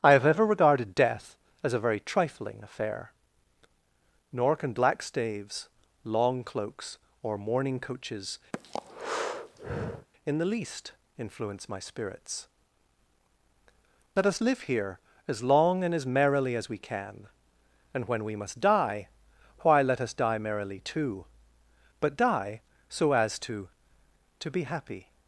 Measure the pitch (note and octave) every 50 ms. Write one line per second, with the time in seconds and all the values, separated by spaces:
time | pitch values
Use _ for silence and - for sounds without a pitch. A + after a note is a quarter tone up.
0 | - D3 C#3+ C3 A#2+ D3+ D#3 F3+ A3 G#3+ G#3+ F3+ E3+ D3 D3 C3 A#2+ G2 - -
1 | C3 A#2 A#2 G#2+ - - - _ _ _ _ _ - C3+ A#2+ A#2 G#2 A#2+ G#2+ G2+
2 | _ - - G3+ F3 D3+ - - G#2 G#2 G#2+ G#2+ G#2+ - - - A2 G#2+ G#2+ -
3 | - - _ _ _ _ _ _ _ _ _ _ - _ _ _ _ _ _ _
4 | _ _ _ _ _ _ - B2 B2 C#3 D#3 - - C3+ A2 B2 B2 C3+ - -
5 | - - - C#3 A#2 A2+ G#2+ G2+ G2+ G2+ - - - _ _ _ _ _ _ _
6 | _ A2+ A2 A2 A#2+ B2 C3 B2+ A#2 - - B2 G#2 G#2+ - - - - - _
7 | _ _ _ _ - A2+ G#2+ G2+ G2+ G#2+ A#2 B2+ C3+ C#3 C3 B2+ - - B2+ B2+
8 | - - A#2 G2+ F#2+ - - - _ _ - - - - - - - - - -
9 | - - - - - - - - - - _ - - - - - - - - -
10 | - _ _ _ _ D3+ C#3+ D#3 E3+ F#3+ A3+ A#3 - - - - _ - - _
11 | _ _ _ - A#2 G2+ - - A#2 G2+ G2+ F#2+ - - G2+ F#2+ - - _ -
12 | A2+ F#2+ - - _ - - - - _ _ _ _ _ _ _ _ _ _ _
13 | _ _ _ _ _ _ _ _ _ _ _ _ _ _ _ _ _ _ _ _
14 | _ _ _ G3 F#3+ G3+ F3+ - A3 A#3+ C4 - - - B2+ A2+ G2+ G2 F2+ -
15 | _ _ _ _ _ - C3 G2+ A#2+ B2+ C#3 D3 D#3+ F3 F#3 F#3 F3+ E3+ E3+ E3
16 | C3+ C3 B2 C3+ C#3+ C#3+ C#3 C#3+ C3+ B2+ A#2+ A2+ G#2+ - A2+ G2+ - - A2+ G2
17 | G2 G2+ G2+ G2+ G2+ G2+ _ _ _ _ _ _ _ _ _ _ _ _ - B2+
18 | A#2 G#2+ B2 A2 G#2+ A2 G#2+ G#2 G2+ G2 - B2 A#2+ G3+ G#3+ G3+ D3+ B2 G#2+ G#2
19 | G2 - _ _ _ _ _ _ - - _ - - E3 D3+ C#3+ C3+ C3 B2+ B2
20 | B2+ A2 - - B2+ A2+ A2+ G#2+ G#2+ G#2+ G#2 G#2 G2+ G2 G2 F#2 _ - - D#3
21 | D3+ C3 G2+ F#2+ - - - - _ _ _ _ _ _ _ _ _ _ _ _
22 | - D3 C#3+ - A#3 B3 G3+ A#2+ G2 G2+ A2 A2+ _ _ _ _ _ _ - -
23 | E3 D3 C#3 A#2+ A2 G#2+ - - - - A2+ G#2 F#2+ - _ _ _ _ _ _
24 | _ _ _ _ _ _ _ _ - D#3+ C#3 F#3 D3+ - E3+ D3+ - - G2+ F#2
25 | - _ _ _ _